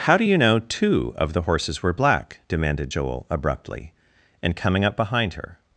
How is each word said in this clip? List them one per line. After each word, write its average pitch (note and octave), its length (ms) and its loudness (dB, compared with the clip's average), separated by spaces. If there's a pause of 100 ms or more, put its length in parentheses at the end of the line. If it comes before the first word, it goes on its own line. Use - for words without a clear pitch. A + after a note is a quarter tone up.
"How D#3+ 120 4
do A3 80 0
you G3 140 4
know A2+ 220 6
two A2+ 580 0
of D#2 160 0
the F2 80 0
horses E2 400 -2
were F2+ 100 2
black?" A2 560 0
demanded D2+ 420 -2
Joel C2 420 -4
abruptly, D2 640 -4 (460)
and E2+ 140 0
coming F#2+ 300 0
up G#2 120 0
behind A2+ 380 -2
her. - 240 -14 (180)